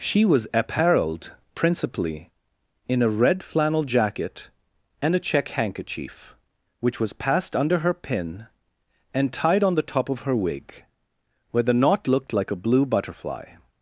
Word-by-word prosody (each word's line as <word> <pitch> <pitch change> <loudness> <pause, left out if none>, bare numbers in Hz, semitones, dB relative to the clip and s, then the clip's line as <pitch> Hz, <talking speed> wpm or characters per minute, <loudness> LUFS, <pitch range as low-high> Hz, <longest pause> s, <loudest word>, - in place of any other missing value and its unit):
She 210 +2 +3
was 135 - +3
apparelled, 115 - +1 0.2
principally, 85 - -1 0.6
in 125 -1 +2
a 115 - +4
red 125 - +2
flannel 155 0 +1
jacket, 120 -6 -1 0.5
and 155 +4 +1
a 180 - +3
check 145 -5 0
handkerchief, 105 -4 -6 0.4
which 120 -1 -2
was 110 -3 -2
passed 180 +8 0
under 155 +6 +2
her 175 +2 +1
pin 105 - -6 0.7
and 135 -1 0
tied 180 +9 +3
on 185 -2 +3
the 155 - -1
top 130 -1 -1
of 135 -3 -3
her 130 -3 0
wig, 85 -9 -5 0.7
where 120 0 +1
the 125 - +3
knot 135 +11 +3
looked 130 -1 0
like 100 -2 0
a 95 -3 -5
blue 130 +5 +3
butterfly. 100 -6 -4
130 Hz, 150 wpm, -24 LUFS, 110-160 Hz, 0.7 s, a